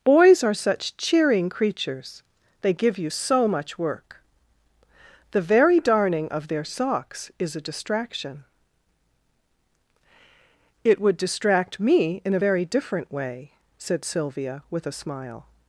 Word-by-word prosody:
Boys 340 +4 +9
are 215 -2 +2
such - - -3
cheering 275 - +3
creatures! 185 - -4 0.4
They 195 -2 +2
give 225 +4 0
you 165 -5 -5
so 245 - +1
much 150 -7 -4
work. 160 -4 -7 1.1
The 205 - +1
very 285 - +6
darning 200 - +2
of 150 +1 -7
their 155 -2 -4
socks 255 +12 -5
is 170 -3 -5
a 160 - -7
distraction!" 155 - -6 2.4
"It 215 -4 +5
would 200 -4 +2
distract 185 0 0
me 205 - +2
in 195 0 -1
a 185 - +1
very 190 -2 +1
different 195 - -4
way!" 135 0 -9 0.2
said 175 -2 -4
Sylvia, 140 -4 -6
with 170 -1 -6
a 145 - -5
smile. 130 - -11
185 Hz, 130 wpm, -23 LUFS, 155-220 Hz, 2.4 s, Boys